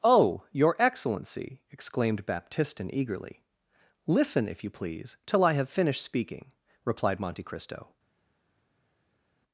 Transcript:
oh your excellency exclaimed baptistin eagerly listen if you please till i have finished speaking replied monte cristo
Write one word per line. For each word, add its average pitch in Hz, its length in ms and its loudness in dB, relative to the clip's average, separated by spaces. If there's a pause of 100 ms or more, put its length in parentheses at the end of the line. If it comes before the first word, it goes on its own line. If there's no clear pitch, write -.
oh 147 480 6
your 151 280 4
excellency - 880 -2
exclaimed 113 560 -2
baptistin 95 680 -4
eagerly 120 500 -6 (680)
listen 156 400 2
if 90 160 -10
you 101 80 -6
please 95 460 -10 (100)
till 190 160 4
i 165 100 4
have 139 160 0
finished 160 340 0
speaking - 500 -6 (320)
replied 101 340 0
monte 92 240 -6
cristo - 500 -12 (1600)